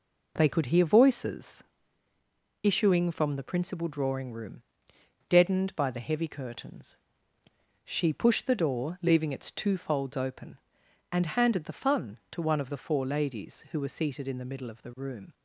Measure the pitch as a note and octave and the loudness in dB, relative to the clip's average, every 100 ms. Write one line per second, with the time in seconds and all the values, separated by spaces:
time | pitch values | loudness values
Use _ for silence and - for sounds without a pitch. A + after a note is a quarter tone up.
0 | _ _ _ - D#3 - B2+ E3+ E3 A3 | _ _ _ 2 2 2 2 2 6 8
1 | C4+ - A2 C#2+ - - - _ _ _ | 8 4 -4 -6 -10 -14 -18 _ _ _
2 | _ _ _ _ _ _ G#3 - G3+ F3 | _ _ _ _ _ _ 0 4 4 4
3 | F3 - D3 C#3 - F3+ F3 E3+ E3 C#3+ | 2 0 0 0 -2 -2 -2 -4 -4 -2
4 | C3+ C3+ C3 A2+ G#2+ - _ _ _ _ | -2 -2 -6 -8 -10 -12 _ _ _ _
5 | _ _ _ F3 F3 F#3+ F#3+ - C3+ A#2+ | _ _ _ 6 6 2 0 -2 -2 -2
6 | A#2 D#3 D#3+ - B2+ A#2 - - C3 - | -4 -4 -4 -6 -8 -10 -14 -16 -18 -20
7 | _ _ _ _ _ _ _ _ - - | _ _ _ _ _ _ _ _ -8 0
8 | E3 - A#3 - - A3+ D#3 B2 C#3 F3+ | 0 4 4 4 0 0 2 0 -2 -2
9 | E3 E3 D3+ C#3 - - G3+ F#3+ - C#3+ | 4 4 2 -4 -8 -4 -2 -2 0 -2
10 | C3+ C3+ C3 - - - _ _ _ _ | -2 -2 -4 -6 -16 -18 _ _ _ _
11 | _ F3 E3 B3 A#3+ G3 D3+ - C4+ C#4+ | _ -2 0 2 2 2 -4 -4 0 0
12 | A#2 G2+ _ - D#3+ D3+ B2+ C#3+ - D3 | -2 -12 _ -4 0 0 -2 -8 -2 0
13 | C3 D3 C#3+ A#2+ F2 - - D#3 C#3 - | 0 0 -2 -4 -10 -14 -8 -6 -6 -4
14 | D#3 C3 C3+ B2+ B2+ C3 B2 A2 C3 B2 | -4 -4 -6 -6 -8 -8 -10 -10 -14 -10
15 | C3+ A#2+ F#2+ _ | -8 -8 -12 _